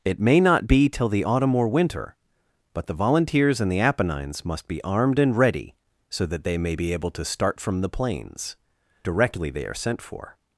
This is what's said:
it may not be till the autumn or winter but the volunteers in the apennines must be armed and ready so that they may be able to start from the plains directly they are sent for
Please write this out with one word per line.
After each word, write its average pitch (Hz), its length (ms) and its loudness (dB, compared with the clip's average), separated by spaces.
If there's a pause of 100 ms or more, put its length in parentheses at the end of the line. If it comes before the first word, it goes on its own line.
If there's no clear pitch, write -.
it 95 160 -2
may 123 200 6
not 175 280 4
be 135 220 6
till 120 200 0
the 101 140 2
autumn 127 320 2
or 120 120 2
winter 135 480 -2 (580)
but 85 140 -6
the 92 60 -6
volunteers 143 680 2
in 98 80 0
the 92 100 0
apennines 80 640 -2
must 80 240 -6
be 82 160 -8
armed 123 360 0
and 131 180 2
ready 110 380 0 (340)
so - 160 -2
that 80 180 -6
they 87 140 -2
may 85 180 -2
be 85 200 -4
able 85 180 -4
to 82 140 -10
start - 340 -2
from 92 220 -2
the 95 80 -2
plains 69 680 -8 (460)
directly 87 480 0
they 67 140 -6
are 50 100 -8
sent - 260 -4
for - 380 -16 (180)